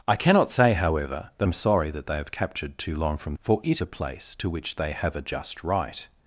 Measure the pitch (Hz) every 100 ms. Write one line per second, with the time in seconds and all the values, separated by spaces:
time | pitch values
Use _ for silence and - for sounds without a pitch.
0 | - 101 165 196 - - 123 92 85 80
1 | 69 69 - - 98 87 110 101 78 76
2 | 71 76 73 - 95 - 73 - - 78
3 | 80 76 - 76 - 110 165 - 87 -
4 | 69 - - - 95 82 76 - 76 76
5 | 82 76 71 67 - - 82 95 69 -
6 | - _